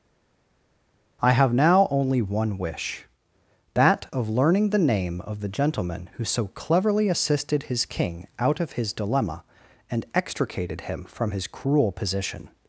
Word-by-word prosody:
I 125 - +6
have 130 -1 +5
now 170 +10 +6
only 135 -2 +2
one 105 0 -2
wish, 85 -5 -5 0.7
that - - +5
of 120 -4 -3
learning 165 - +3
the 210 - +2
name 95 - +1
of 105 0 -8
the 100 - -4
gentleman 90 - -2
who 115 - -5
so 115 -1 0
cleverly 205 - +1
assisted 150 -3 +1
his 125 -4 0
king 85 +1 -4
out 135 +5 +2
of 170 -5 -3
his 115 -4 -3
dilemma, 110 +6 -2 0.5
and - - -3
extricated - - -2
him - - -7
from 115 -3 -4
his 95 -2 -3
cruel 135 +1 +1
position." 95 0 -4
120 Hz, 145 wpm, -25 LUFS, 100-150 Hz, 0.7 s, I